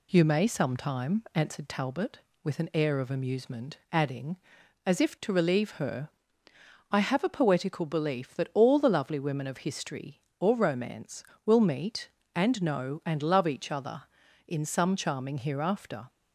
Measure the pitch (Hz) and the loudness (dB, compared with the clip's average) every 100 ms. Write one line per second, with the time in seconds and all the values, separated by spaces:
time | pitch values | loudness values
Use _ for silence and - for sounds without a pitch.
0 | _ 180 156 151 220 - 143 127 - 131 | _ 6 6 4 0 0 0 0 -4 -4
1 | 127 214 - 175 151 - 147 - 131 139 | -2 -4 -2 -2 -2 -4 -10 -6 -6 -4
2 | 226 - _ _ 156 143 165 160 151 139 | -8 -8 _ _ -6 -4 -4 0 0 0
3 | 127 135 131 131 - 123 131 - _ 160 | -4 -4 -4 -6 -8 -12 -12 -16 _ 0
4 | 147 123 139 185 _ - _ _ - 175 | 0 -4 -10 -12 _ -20 _ _ -2 0
5 | 302 - - 185 170 190 214 - 135 117 | 0 -2 -2 0 2 0 0 -4 -6 -6
6 | 151 _ _ _ - _ - - _ 202 | -10 _ _ _ -20 _ -20 -20 _ 0
7 | 196 277 - - 233 175 190 - 160 160 | 2 0 -2 2 4 4 2 -6 -4 -2
8 | 151 123 127 - 170 202 233 285 285 170 | -2 -6 -8 -6 -2 6 6 8 4 4
9 | 135 151 139 139 135 127 - - - 143 | 0 -2 -2 -4 -6 -6 -8 -8 -10 -12
10 | - - _ _ 185 240 185 127 120 110 | -12 -18 _ _ 0 2 0 0 -6 -10
11 | - - - - - 233 202 131 185 - | -14 -18 -18 -8 4 6 6 2 -6 -8
12 | - _ _ 170 208 233 170 139 127 151 | -14 _ _ 0 0 2 0 -2 -4 -6
13 | - 156 151 190 170 131 - 147 127 - | -4 -2 4 4 4 -4 -6 -8 -8 -14
14 | - _ _ _ - 160 151 - 180 190 | -16 _ _ _ -8 -6 -2 0 2 0
15 | 175 139 131 143 135 139 160 202 - 113 | -2 -4 -6 -6 -4 -2 -2 -4 -8 -14
16 | 123 _ _ | -14 _ _